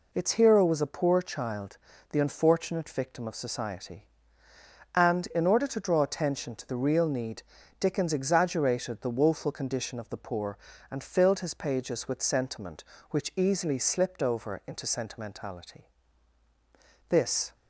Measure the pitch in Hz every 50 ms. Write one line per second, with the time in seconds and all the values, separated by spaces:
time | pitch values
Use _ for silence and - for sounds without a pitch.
0 | _ _ _ 185 175 - - - 226 220 220 208 190 170 165 147 151 143 - -
1 | 180 175 180 180 180 - - 151 123 117 107 104 101 95 - _ _ - - -
2 | _ _ - 147 143 143 - - - 160 165 165 - - 170 165 156 - - -
3 | 127 _ - - 120 110 - - - 117 - - 113 104 95 87 - - 87 -
4 | - _ _ _ _ _ _ _ _ _ - - - - - - - _ - 180
5 | 175 175 175 180 180 - - 175 165 175 208 240 277 269 - 214 - 185 170 156
6 | 143 - - - 165 143 139 - - 127 113 - - - 131 123 131 143 151 165
7 | 170 156 143 123 117 113 110 - _ _ - - - _ _ _ - 190 - -
8 | 180 165 156 135 135 131 170 165 180 175 - 170 147 131 123 120 - - 117 -
9 | - 127 117 123 147 160 160 - - 147 - - 139 127 135 127 - - - 120
10 | 113 _ 120 110 - - 123 107 104 101 101 _ - - - - - _ 135 135
11 | - - - 185 180 190 196 185 190 160 - _ - 151 135 131 123 - 123 -
12 | - - 131 - - - - 131 131 131 - - 101 87 78 - - _ - -
13 | - _ - 151 - - _ 190 185 196 202 175 - 160 139 127 - - - 180
14 | 185 185 - - 147 127 117 113 - 110 98 - _ - - - - - - 120
15 | 113 104 - - 110 104 101 - - 101 92 87 - - - - _ _ _ _
16 | _ _ _ _ _ _ _ _ _ _ _ _ _ _ _ _ _ _ _ _
17 | _ _ 180 165 120 - - - - - _ _ _